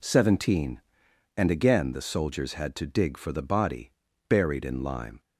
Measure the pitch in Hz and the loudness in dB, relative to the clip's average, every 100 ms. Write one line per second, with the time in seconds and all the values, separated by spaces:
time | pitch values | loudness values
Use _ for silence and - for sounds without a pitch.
0 | - 139 110 95 - 87 69 62 _ _ | 4 4 6 2 2 0 -2 -8 _ _
1 | _ _ _ - 90 82 127 113 67 65 | _ _ _ 0 0 4 4 4 0 -6
2 | - 87 76 - 65 - 73 - 78 - | -6 -4 -4 -4 -8 -6 -8 -6 -4 0
3 | 85 69 - 73 67 101 95 62 55 _ | 0 -2 -8 -8 -2 -2 -2 -6 -12 _
4 | _ _ _ 107 82 69 64 64 67 62 | _ _ _ 2 4 -2 -4 -6 -6 -6
5 | 57 55 _ | -10 -16 _